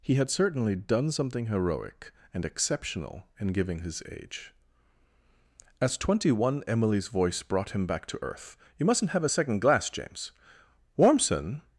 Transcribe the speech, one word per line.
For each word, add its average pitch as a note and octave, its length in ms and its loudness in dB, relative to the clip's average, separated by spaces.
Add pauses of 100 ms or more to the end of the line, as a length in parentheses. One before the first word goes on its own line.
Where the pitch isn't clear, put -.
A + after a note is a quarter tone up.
He C3+ 140 2
had C3 140 2
certainly C3+ 460 0
done A#2 360 0
something B2+ 340 -2
heroic F2+ 640 -2 (220)
and F2 100 -2
exceptional - 840 -4 (120)
in G2 100 -2
giving F2+ 300 -2
his E2+ 300 -8
age - 440 -14 (1300)
as B2+ 180 0
twenty G3 340 2
one. B2+ 360 2
Emily's G#2+ 400 2
voice F2+ 360 0
brought F#2+ 280 -2
him G2 140 0
back F2 220 -4
to - 140 -10
earth. - 340 -10 (220)
"You C#3+ 80 0
mustn't A3 260 2
have F3+ 120 0
a D3 60 2
second C3+ 320 0
glass, B2 300 4
James. - 420 -10 (680)
Warmson!" C#3+ 640 4 (160)